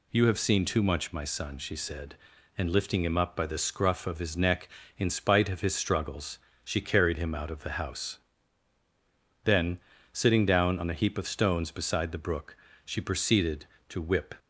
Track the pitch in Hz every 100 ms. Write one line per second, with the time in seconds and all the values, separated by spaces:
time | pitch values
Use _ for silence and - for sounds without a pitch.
0 | _ 117 117 104 - 101 87 117 101 85
1 | - 80 73 - 73 69 - 76 - 73
2 | 71 - - _ _ - 87 98 - 98
3 | 85 85 87 - 78 78 - - 95 90
4 | - 82 82 80 92 - - - - -
5 | 92 - - 101 98 92 98 - - 85
6 | 71 69 - - _ _ - 101 - 104
7 | 87 80 85 76 73 78 76 73 73 67
8 | - - _ _ _ _ _ _ _ _
9 | _ _ _ _ - 98 85 92 _ _
10 | _ - 120 110 98 90 90 90 87 82
11 | 104 101 - - 104 85 82 - - 85
12 | 85 80 82 73 - - - - - -
13 | - 92 - 110 82 76 - _ _ 95
14 | 80 90 - -